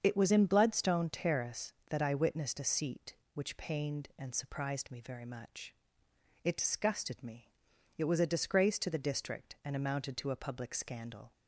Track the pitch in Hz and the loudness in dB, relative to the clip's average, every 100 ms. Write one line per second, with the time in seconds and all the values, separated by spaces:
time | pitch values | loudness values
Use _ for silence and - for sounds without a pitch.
0 | 208 196 190 208 202 196 226 - - 175 | 2 4 6 6 8 8 6 4 2 2
1 | 165 - 170 143 120 120 - _ _ 151 | 0 0 2 2 0 -6 -12 _ _ 0
2 | 147 143 151 160 131 - - - 147 - | 2 2 2 0 -4 -4 -2 -2 -2 -6
3 | - - _ - 139 - - 151 147 147 | -12 -20 _ -8 -6 -8 -4 -2 -2 -4
4 | 143 - 135 - - - 139 139 - 120 | -6 -10 -6 -6 -8 -6 -4 -4 -6 -10
5 | 117 123 120 120 - - - _ _ _ | -10 -10 -8 -10 -12 -14 -14 _ _ _
6 | _ _ _ _ 170 170 - - 208 208 | _ _ _ _ -2 0 -2 0 0 0
7 | - 127 117 113 _ _ _ _ _ - | -6 -8 -10 -12 _ _ _ _ _ -2
8 | 156 170 165 170 - 190 196 - - 156 | 2 4 4 2 2 4 4 2 -4 -2
9 | 139 135 - 113 _ - 143 139 139 139 | 0 -2 -4 -10 _ -12 -4 -2 0 -2
10 | 139 131 143 127 - 127 123 - - 120 | -4 -4 -4 -4 -6 -6 -6 -6 -8 -8
11 | 117 104 113 _ | -10 -12 -16 _